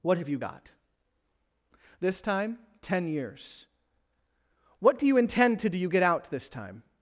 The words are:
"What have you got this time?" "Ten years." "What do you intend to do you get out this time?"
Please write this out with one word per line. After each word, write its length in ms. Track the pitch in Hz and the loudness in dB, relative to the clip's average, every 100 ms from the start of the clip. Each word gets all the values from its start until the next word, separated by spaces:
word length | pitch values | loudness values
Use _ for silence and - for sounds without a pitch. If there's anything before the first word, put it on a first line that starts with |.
"What 160 | 165 180 | 0 0
have 120 | 147 | 0
you 100 | 139 | -6
got 360 | 117 - - _ _ _ _ _ _ _ _ _ _ _ _ _ | -6 -12 -20 _ _ _ _ _ _ _ _ _ _ _ _ _
this 200 | 185 185 | -4 -2
time?" 360 | 220 196 214 233 _ _ | -4 -2 -4 -8 _ _
"Ten 280 | - 185 170 | -4 -2 -2
years." 580 | 151 117 139 - - - _ _ _ _ _ _ _ _ _ _ _ | -4 -6 -12 -16 -16 -18 _ _ _ _ _ _ _ _ _ _ _
"What 200 | 220 254 | 4 4
do 80 | 277 | 2
you 100 | 262 | 4
intend 420 | 240 - 247 220 | 2 4 4 4
to 100 | 220 | -2
do 80 | 180 | -2
you 100 | 180 | 0
get 140 | 185 | 2
out 280 | 180 165 - | 4 2 -2
this 180 | 135 - | -8 -8
time?" 360 | 131 98 104 _ _ | -12 -12 -16 _ _